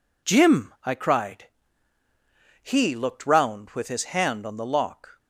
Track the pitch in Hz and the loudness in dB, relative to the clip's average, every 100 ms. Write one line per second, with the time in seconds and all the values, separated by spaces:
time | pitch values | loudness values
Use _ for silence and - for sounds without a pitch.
0 | _ _ - 208 339 185 104 _ - 131 | _ _ 0 4 6 4 0 _ -8 -6
1 | - 131 101 95 - _ _ _ _ _ | 0 0 -2 -14 -20 _ _ _ _ _
2 | _ _ _ _ _ _ - 277 220 117 | _ _ _ _ _ _ -2 0 0 0
3 | 123 - 139 156 127 104 104 127 117 123 | -6 -6 2 4 4 -6 -12 -10 -8 -8
4 | - 185 175 110 107 107 117 143 104 - | -6 -2 -2 -4 -10 -10 -4 -2 -2 -8
5 | - _ | -20 _